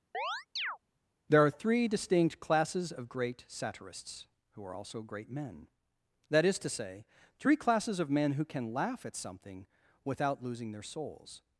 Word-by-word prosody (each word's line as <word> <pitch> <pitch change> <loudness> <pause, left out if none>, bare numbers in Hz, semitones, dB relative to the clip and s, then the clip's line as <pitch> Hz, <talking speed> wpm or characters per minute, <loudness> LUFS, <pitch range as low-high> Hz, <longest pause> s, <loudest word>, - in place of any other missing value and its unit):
There 150 -1 +10
are 145 - +5
three 225 +10 +2
distinct 185 -6 +3
classes 160 +2 +1
of 125 -6 -10
great 125 0 -5
satirists 60 0 -9 0.3
who 105 - -15
are 90 -1 -10
also 105 +3 -10
great 110 -1 -11
men 130 - -9 0.6
that 155 +3 +6
is 195 0 +4
to 150 - -5
say, 95 -3 -6 0.3
three 290 +4 +6
classes 225 -6 +1
of 165 -5 -1
men 145 0 +3
who 150 +3 -1
can 135 -8 -6
laugh 225 - -2
at - - -10
something 95 +1 -10 0.4
without 140 -1 -1
losing 120 -3 -7
their 105 0 -12
souls. - - -10
140 Hz, 155 wpm, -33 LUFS, 115-170 Hz, 0.6 s, There